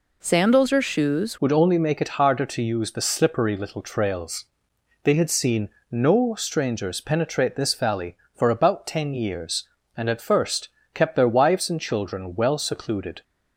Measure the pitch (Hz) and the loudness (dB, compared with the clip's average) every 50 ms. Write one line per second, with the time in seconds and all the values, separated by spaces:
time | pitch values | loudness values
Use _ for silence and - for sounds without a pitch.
0 | _ _ _ _ - - 180 170 185 214 240 262 269 247 277 277 262 - - 156 | _ _ _ _ -2 0 2 4 4 6 6 4 4 4 2 0 0 0 -2 0
1 | 147 143 143 156 208 233 - - 147 135 147 151 170 180 180 170 160 156 143 - | 0 0 0 -2 -2 -6 -4 -2 0 2 4 4 4 4 4 2 2 0 0 -2
2 | 151 - - - 143 139 131 123 135 - - - 120 113 113 113 110 107 - 117 | -4 -6 0 2 2 2 4 2 -2 -4 -2 -4 -2 0 0 -2 -2 -4 -4 -6
3 | - - - - 160 160 - - 117 107 104 95 101 - - 104 - - - 117 | -4 -4 0 2 2 2 2 0 0 0 0 -2 -6 -8 -8 -12 -12 -6 -2 -2
4 | 107 98 95 87 85 80 - - - _ _ _ _ _ _ _ _ _ _ _ | 0 0 -2 -4 -8 -10 -12 -14 -14 _ _ _ _ _ _ _ _ _ _ _
5 | _ 147 147 160 170 156 - - - 127 117 110 104 - _ _ _ _ 123 117 | _ 2 2 4 2 0 0 0 0 2 0 0 -2 -4 _ _ _ _ -2 2
6 | 123 143 190 240 247 240 220 - - - - 156 139 127 117 104 101 92 85 - | 4 4 4 4 2 0 -2 -6 -8 -4 -2 -2 -2 -2 -2 -4 -4 -6 -6 -8
7 | - - 151 165 160 - - - 131 120 - - 139 - - - 131 110 104 95 | -4 -4 -2 -2 -2 -2 0 0 0 0 0 -4 -4 -4 -2 -2 -2 -2 -2 -2
8 | 87 87 - _ _ _ _ - 123 120 113 110 160 180 202 - - - - 160 | -6 -10 -12 _ _ _ _ 0 0 0 2 4 4 2 2 0 -8 -6 -6 -4
9 | 151 143 139 127 113 101 90 87 82 - - - - _ _ _ _ _ _ - | -4 -4 -4 -4 -4 -4 -4 -6 -8 -6 -8 -8 -8 _ _ _ _ _ _ -4
10 | 113 117 113 - - - 208 170 110 - - - - - _ _ _ _ _ - | -2 -2 -2 -4 0 0 2 2 2 0 -4 -8 -8 -12 _ _ _ _ _ -2
11 | 160 156 - 143 127 120 110 123 135 156 185 185 - - 175 156 - - 123 104 | -2 0 4 2 2 4 4 4 4 4 2 0 -2 -4 -4 -6 -4 -4 -2 -2
12 | 101 92 - 95 92 90 87 95 113 127 151 147 - - - - - - 110 98 | -2 -4 -6 -8 -8 -8 -2 0 0 0 0 -2 -4 -6 -6 -8 -4 -4 -4 -4
13 | 92 90 80 - _ _ _ _ _ _ _ | -4 -8 -12 -12 _ _ _ _ _ _ _